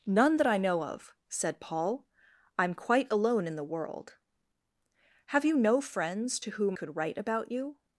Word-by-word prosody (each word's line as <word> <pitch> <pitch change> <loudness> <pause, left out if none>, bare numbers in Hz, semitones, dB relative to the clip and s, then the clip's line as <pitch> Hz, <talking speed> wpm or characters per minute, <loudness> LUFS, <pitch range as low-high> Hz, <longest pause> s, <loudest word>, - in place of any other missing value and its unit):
"None 235 +10 +6
that 300 -3 +4
I 215 -4 +4
know 180 -4 +1
of," 145 - -10 0.2
said - - -2
Paul. 175 +11 -3 0.5
"I'm 180 -1 +2
quite 240 +8 +2
alone 215 -3 +3
in 160 - -6
the 150 - -6
world." 160 - -8 1.1
"Have 285 +1 +2
you 310 +1 +4
no 240 -1 +5
friends 230 +1 -2
to 215 - -8
whom 200 -3 -1
could 165 -4 -8
write 155 +2 -3
about 225 +3 -2
you?" 275 +4 -6
215 Hz, 175 wpm, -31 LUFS, 175-250 Hz, 1.1 s, None